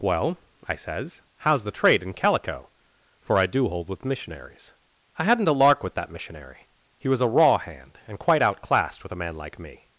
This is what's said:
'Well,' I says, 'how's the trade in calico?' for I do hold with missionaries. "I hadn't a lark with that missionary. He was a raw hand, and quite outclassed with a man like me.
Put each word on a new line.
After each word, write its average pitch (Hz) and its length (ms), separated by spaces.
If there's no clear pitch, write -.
'Well,' 98 340
I 85 80
says, 92 460
'how's 143 260
the 104 60
trade 123 320
in 90 120
calico?' 95 560
for - 180
I 95 80
do 117 240
hold 85 180
with 92 160
missionaries. - 720
"I 160 60
hadn't 226 220
a 160 40
lark 139 320
with 95 100
that 85 160
missionary. 76 600
He - 100
was 131 140
a 127 60
raw 123 320
hand, 69 480
and 104 100
quite 156 240
outclassed 104 600
with - 100
a 90 60
man 85 180
like 76 240
me. 76 280